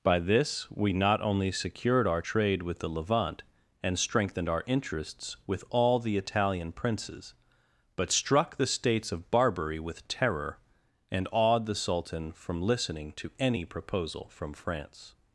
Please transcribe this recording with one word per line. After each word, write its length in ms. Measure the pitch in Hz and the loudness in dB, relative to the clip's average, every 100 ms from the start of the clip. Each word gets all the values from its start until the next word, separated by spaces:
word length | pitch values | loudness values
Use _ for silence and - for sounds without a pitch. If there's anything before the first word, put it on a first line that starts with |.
By 160 | 95 87 | 4 4
this 500 | 87 113 147 - - | 4 4 4 -4 -8
we 220 | - 104 | 0 2
not 280 | 92 98 110 | 4 4 4
only 300 | 107 98 95 | 2 2 0
secured 560 | - 90 - 120 127 101 | -2 -6 -2 2 2 2
our 140 | 85 | 0
trade 440 | - 110 104 92 | 0 2 2 2
with 160 | 85 82 | -2 -4
the 100 | 87 | -4
Levant, 540 | 80 85 113 85 - - _ _ _ | -4 0 0 0 -6 -18 _ _ _
and 160 | 95 92 | -4 -2
strengthened 500 | - 117 98 - 85 | 0 0 0 -2 -2
our 140 | 82 - | -2 0
interests 680 | 131 - 78 76 - - - - | -2 -2 -6 -6 -12 -14 -12 -6
with 160 | 95 - | -6 -2
all 300 | 123 120 123 | 2 4 4
the 180 | 117 101 | 2 -2
Italian 560 | - 107 98 92 82 | 0 0 2 0 -4
princes, 640 | - 123 107 - 82 - _ _ _ _ _ _ | -4 -2 -2 -6 -12 -16 _ _ _ _ _ _
but 160 | - 90 | -4 0
struck 480 | - - 139 165 - | 0 4 4 4 -2
the 100 | 131 | -2
States 460 | - 127 113 - | 2 2 2 0
of 180 | 85 - | -8 2
Barbary 500 | 117 127 87 78 80 | 4 4 2 -4 -4
with 260 | 80 - - | -6 -10 -10
terror, 520 | - 123 80 73 - _ _ _ _ _ | 0 0 0 -6 -10 _ _ _ _ _
and 180 | 95 92 | -4 0
awed 340 | 110 110 117 110 | 2 4 4 2
the 80 | |
Sultan 580 | 101 - 87 82 82 80 | -2 0 -2 -2 -6 -8
from 300 | - - 85 | -10 -6 -2
listening 500 | 95 120 - 78 76 | 0 0 -2 -6 -10
to 200 | - 82 - | -10 -14 -2
any 240 | 131 117 | -2 0
proposal 640 | 82 85 - 98 80 71 - | -4 -10 -4 -4 -4 -8 -12
from 260 | - 78 | -10 -10
France. 600 | 73 - 82 - - - _ _ | -6 -6 -6 -8 -18 -20 _ _